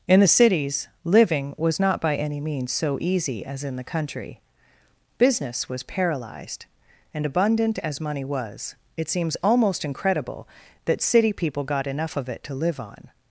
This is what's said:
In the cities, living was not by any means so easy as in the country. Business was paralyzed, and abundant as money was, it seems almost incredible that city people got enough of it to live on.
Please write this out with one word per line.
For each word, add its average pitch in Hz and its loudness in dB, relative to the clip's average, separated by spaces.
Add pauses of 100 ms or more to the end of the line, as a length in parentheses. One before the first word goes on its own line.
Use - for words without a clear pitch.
In 190 8
the 202 8
cities, 170 4 (140)
living 165 4
was 165 0
not 190 2
by 151 0
any 147 -4
means 143 -4
so 143 0
easy 160 -2
as 135 -6
in 135 -6
the 127 -8
country. 139 -6 (800)
Business 233 0
was 127 -6
paralyzed, 135 -4 (480)
and 151 -4
abundant 214 0
as 151 -6
money 147 -6
was, 120 -6 (220)
it 160 -4
seems 165 -2
almost 220 2
incredible 139 -2 (380)
that - 2
city 233 6
people 147 -4
got 139 -4
enough 147 -4
of 127 -4
it - -8
to 139 -8
live 151 -2
on. 107 -14 (200)